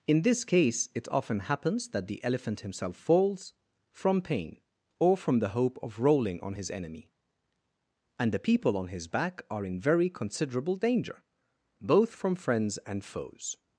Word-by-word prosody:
In 155 +1 +5
this 240 +4 +3
case 125 - +3
it 115 - -5
often 115 -6 -1
happens 160 - -2
that 90 - -4
the 105 -1 -8
elephant 125 -3 -2
himself 95 -3 -7
falls, 185 - +2 0.4
from 190 +6 +1
pain, 150 - -5 0.4
or 180 +3 +6
from 150 -10 +2
the 105 -3 0
hope 125 +4 0
of 115 -4 -10
rolling 125 - +3
on 100 0 -7
his 100 -2 -7
enemy; 85 -5 -10 1.1
and 115 -3 +1
the - - -1
people 230 - +3
on 95 -1 -4
his 90 -3 -9
back 175 - -2
are 105 -2 -4
in 90 -1 -6
very 170 - +4
considerable 130 - -3
danger 230 +4 -1 0.6
both 225 +3 +5
from 195 -4 -2
friends 115 - 0
and 100 -1 -6
foes. - - -8
125 Hz, 165 wpm, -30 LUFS, -, 1.1 s, or